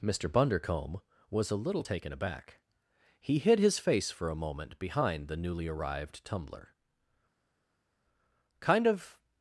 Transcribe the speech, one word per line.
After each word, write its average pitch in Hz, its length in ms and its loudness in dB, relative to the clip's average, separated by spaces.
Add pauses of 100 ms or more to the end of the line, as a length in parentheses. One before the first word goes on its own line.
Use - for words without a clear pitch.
Mister 101 260 -2
Bundercombe 90 720 2 (300)
was 104 220 -2
a 107 40 0
little 156 280 -2
taken 82 320 -4
aback. - 420 -8 (640)
He 143 200 0
hid 214 200 6
his 202 200 4
face 117 320 2
for 82 180 -4
a 80 60 -2
moment 78 440 -6
behind 87 480 -2
the 80 100 -6
newly 85 300 -4
arrived 76 560 -6
tumbler. - 520 -10 (1900)
"Kind 220 260 4
of 208 320 0 (220)